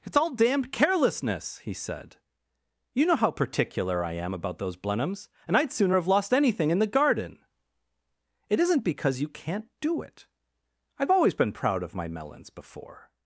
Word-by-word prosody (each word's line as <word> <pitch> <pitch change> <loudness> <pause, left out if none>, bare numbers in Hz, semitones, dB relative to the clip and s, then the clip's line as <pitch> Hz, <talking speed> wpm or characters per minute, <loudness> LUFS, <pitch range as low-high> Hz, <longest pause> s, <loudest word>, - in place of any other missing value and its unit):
"It's - - -1
all 315 +1 +3
damned 250 +3 +2
carelessness," 370 +1 +1
he - - -8
said. - - -9 0.8
"You 280 +5 +3
know 340 -1 +5
how - - +2
particular 90 -1 -1
I 85 -1 -5
am 85 +2 -5
about 90 0 -6
those 95 -2 -5
Blenheims, 115 - -4 0.2
and - - +3
I'd 305 -3 +2
sooner 190 -4 +3
have 180 -2 +2
lost 200 +3 +2
anything 235 - +3
in 175 - +2
the 215 - +3
garden. 275 +7 +1 1.0
It - - +2
isn't 345 -4 +3
because 140 -6 -1
you 150 - -2
can't 200 +9 -7
do 315 +1 -1
it. - - -20 0.7
I've 275 +5 0
always 375 -3 +5
been 105 - +1
proud 95 -1 -1
of 90 +1 -9
my 85 -2 -5
melons 80 -2 -12
before. - - -17
190 Hz, 175 wpm, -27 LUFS, -, 1.0 s, know